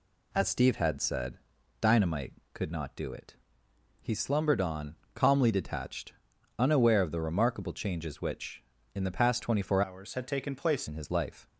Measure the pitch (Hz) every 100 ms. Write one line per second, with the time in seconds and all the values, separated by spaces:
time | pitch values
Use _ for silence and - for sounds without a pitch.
0 | _ _ _ 196 190 - 127 - 80 71
1 | - 69 62 - _ _ _ _ 107 117
2 | 92 78 65 - _ - 87 82 71 -
3 | 71 58 - _ _ _ _ _ _ _
4 | - 107 - 147 156 117 87 78 73 -
5 | _ - 131 139 120 95 - 71 - -
6 | - _ _ _ _ - 131 151 117 107
7 | 87 82 80 87 120 113 87 78 101 87
8 | 78 71 82 71 - - _ _ _ 98
9 | 95 - 123 120 - 107 95 95 98 92
10 | 101 - 127 139 139 135 165 147 - 76
11 | 76 87 76 - -